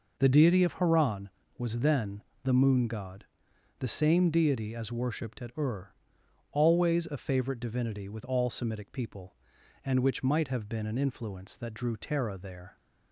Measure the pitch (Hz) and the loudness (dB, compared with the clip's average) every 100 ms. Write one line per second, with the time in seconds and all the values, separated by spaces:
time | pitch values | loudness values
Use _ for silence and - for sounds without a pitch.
0 | _ _ 135 139 165 185 175 - 175 165 | _ _ 4 8 6 6 2 2 2 4
1 | 135 101 101 _ _ - 123 117 143 143 | 2 -2 -10 _ _ -8 -4 0 2 2
2 | 104 101 _ _ 131 127 135 127 120 110 | -2 -8 _ _ 2 4 6 4 0 -4
3 | 95 98 - _ _ _ _ _ 123 - | -8 -12 -20 _ _ _ _ _ -4 0
4 | 151 175 180 165 156 123 107 117 110 120 | 2 4 4 2 2 0 -4 -6 -6 -4
5 | 123 - 113 - 120 - 143 101 90 _ | -4 -4 -10 -8 -12 -4 -4 -4 -10 _
6 | _ _ _ _ _ 147 156 170 175 170 | _ _ _ _ _ 2 4 4 2 0
7 | 160 - - 131 123 127 117 120 117 104 | -2 -6 -2 0 0 -4 -4 -2 -4 -4
8 | 98 110 - 131 123 - 117 107 101 - | -8 -8 -2 0 0 -2 -4 -4 -6 -6
9 | 117 98 92 _ _ _ _ _ 135 131 | -6 -8 -14 _ _ _ _ _ -2 2
10 | 131 - 127 151 156 127 104 110 107 113 | 2 2 0 0 0 -4 -4 -6 -4 -2
11 | 139 - 113 95 95 - 117 107 123 110 | -2 -2 -8 -8 -12 -10 -10 -4 -4 -4
12 | - 147 117 95 95 90 90 _ _ _ | -4 -4 -2 -6 -10 -12 -16 _ _ _
13 | _ | _